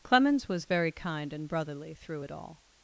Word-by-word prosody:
Clemens 270 +1 +6
was 175 -5 -2
very 170 -2 +3
kind 155 -3 -5
and 150 0 -7
brotherly 155 0 -5
through 155 -1 -9
it 140 - -10
all. - - -13
160 Hz, 190 wpm, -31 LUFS, 150-180 Hz, -, Clemens